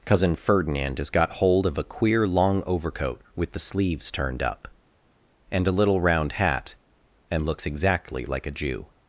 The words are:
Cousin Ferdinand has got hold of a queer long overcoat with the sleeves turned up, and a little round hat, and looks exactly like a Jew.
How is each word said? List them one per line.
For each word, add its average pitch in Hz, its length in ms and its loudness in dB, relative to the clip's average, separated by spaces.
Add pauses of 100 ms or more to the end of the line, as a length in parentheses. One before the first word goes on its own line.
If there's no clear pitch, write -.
Cousin 90 320 4
Ferdinand 73 600 0
has 71 140 -4
got 82 220 2
hold 92 340 2
of 73 100 -2
a 78 60 -4
queer 110 440 0
long 95 380 2
overcoat 78 580 -4 (120)
with 85 160 -4
the - 80 -6
sleeves 92 500 0
turned 65 320 -4
up, 60 260 -6 (840)
and 90 160 0
a 95 60 2
little 98 280 2
round 82 320 2
hat, 78 440 -2 (520)
and 80 140 -2
looks 78 240 -2
exactly 73 580 -2
like 67 220 -6
a 73 60 -6
Jew. 65 340 -6 (220)